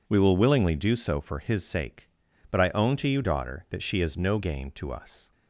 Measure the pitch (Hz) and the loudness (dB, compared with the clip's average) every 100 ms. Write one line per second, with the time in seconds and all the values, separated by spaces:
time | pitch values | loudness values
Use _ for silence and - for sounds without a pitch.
0 | _ 101 98 92 120 143 90 78 101 117 | _ 4 6 6 4 4 2 0 0 -2
1 | - 73 - 73 - 107 - 90 67 - | -2 -4 -4 -10 -4 -4 -2 -4 -6 -12
2 | _ _ _ _ - 95 92 104 113 139 | _ _ _ _ -4 0 2 2 2 2
3 | 143 139 110 71 62 65 - - - 101 | 0 0 0 -2 -4 -12 -10 -8 -2 0
4 | 85 85 92 107 92 71 67 - 71 60 | 0 0 -2 0 -2 -6 -8 -10 -10 -10
5 | - - - _ | -12 -16 -18 _